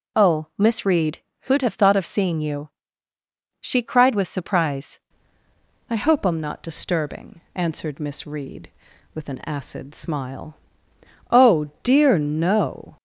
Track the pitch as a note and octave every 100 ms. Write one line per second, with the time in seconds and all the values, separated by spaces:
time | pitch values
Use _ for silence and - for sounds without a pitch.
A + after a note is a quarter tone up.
0 | _ - G3 D#3 D#3+ - G#3+ A#3 G3 F3
1 | D#3 - _ _ - C4+ B3+ - G3+ G3+
2 | F3+ - F#3+ D#3+ D3+ D3 D3 _ _ _
3 | _ _ _ _ _ _ - B3 A#3 B3
4 | C4 G#3 F#3 - - F#3 D#3+ C#3 - -
5 | _ _ _ _ _ _ _ _ _ A3
6 | D4 D4+ F#3 D#3+ D3+ - - - - E3+
7 | D3+ - - - _ - E3+ D#3 D#3+ C#3+
8 | D3 - - D3+ C3+ D#3+ E3+ _ _ _
9 | _ D#3 C#3+ C3 - D3 - C#3 C3+ -
10 | - D3+ B2+ C3 D3+ - _ _ _ _
11 | _ _ _ B3+ C4 D#3+ D3+ _ - C#4
12 | D4 F3+ D3 D3+ E3+ G#3+ C#3 - - -